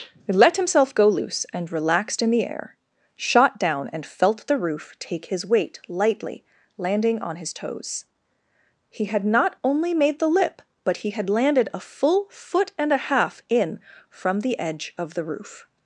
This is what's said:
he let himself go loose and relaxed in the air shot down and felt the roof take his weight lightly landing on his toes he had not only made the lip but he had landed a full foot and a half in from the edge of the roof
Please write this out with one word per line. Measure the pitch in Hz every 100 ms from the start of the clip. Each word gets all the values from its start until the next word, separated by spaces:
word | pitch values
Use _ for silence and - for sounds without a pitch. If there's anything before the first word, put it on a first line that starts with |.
| - _
he | -
let | 190 277 349
himself | 359 302 269
go | - 208
loose | 196 - - -
and | 180 170
relaxed | 160 156 170 214 -
in | 226
the | 233
air | - - - _ _ _ _
shot | _ - 233 262 -
down | 180 139 139
and | -
felt | 147 - 190 220 -
the | 285
roof | 170 151 - -
take | - 170
his | - 180
weight | 180 220 165 - -
lightly | 180 220 208 165 - _ _ _ -
landing | 185 208 226 226
on | 175
his | 165 160
toes | - - - - - - _ _ _ _ _ _ _ _
he | -
had | 202 208
not | 202 226 359 -
only | 254 294 339
made | 339 294 294
the | 320
lip | 349 - - _ _
but | - 175
he | 214
had | 214 190
landed | 214 269 277 214
a | 185
full | - - 285 381 392
foot | - - 349 403 -
and | 294
a | 277
half | - 269 170 - _
in | 233 170 - - - _
from | - 185 196
the | 254 -
edge | 165 156 - -
of | 160
the | 170
roof | 160 151 208 - - _